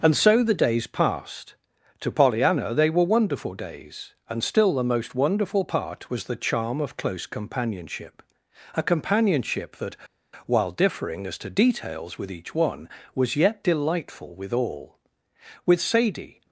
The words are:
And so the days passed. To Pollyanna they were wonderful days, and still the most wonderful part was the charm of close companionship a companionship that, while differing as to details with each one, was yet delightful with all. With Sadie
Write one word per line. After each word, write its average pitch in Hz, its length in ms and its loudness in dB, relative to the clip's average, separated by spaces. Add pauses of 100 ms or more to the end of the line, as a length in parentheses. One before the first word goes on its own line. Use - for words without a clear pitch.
And 156 160 6
so 220 260 6
the 220 120 2
days 117 320 0
passed. - 640 -2 (460)
To 123 120 -2
Pollyanna 123 640 4
they 151 160 4
were 170 140 2
wonderful 175 500 0
days, 82 640 -12 (120)
and - 160 -2
still 214 300 2
the 127 100 0
most 120 300 0
wonderful 185 500 0
part 87 480 -4
was 120 160 -4
the 120 120 -4
charm 117 440 -2
of 139 160 -6
close 95 300 -4
companionship 101 960 -6 (520)
a 160 80 0
companionship 180 920 0
that, - 180 -6 (500)
while 107 240 2
differing 95 560 -2
as 92 140 -8
to 98 100 -8
details 90 720 0
with 95 100 -6
each 87 240 -12
one, 82 340 -2 (260)
was 131 200 0
yet 190 300 0
delightful 151 720 -2
with 95 180 -6
all. 90 440 -4 (680)
With 175 160 4
Sadie 220 600 -2 (100)